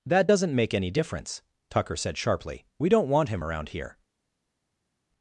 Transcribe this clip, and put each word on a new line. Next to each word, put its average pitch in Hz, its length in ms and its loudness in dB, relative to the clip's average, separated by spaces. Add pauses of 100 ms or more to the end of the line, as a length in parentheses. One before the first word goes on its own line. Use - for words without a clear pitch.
"That 175 240 2
doesn't 185 300 4
make 117 180 2
any 95 180 0
difference," - 520 -4 (260)
Tucker - 280 -2
said 85 200 -6
sharply. 82 480 -2 (140)
"We 156 100 0
don't 202 200 4
want 139 220 2
him 90 120 -2
around 78 280 -6
here. 71 280 -10 (1200)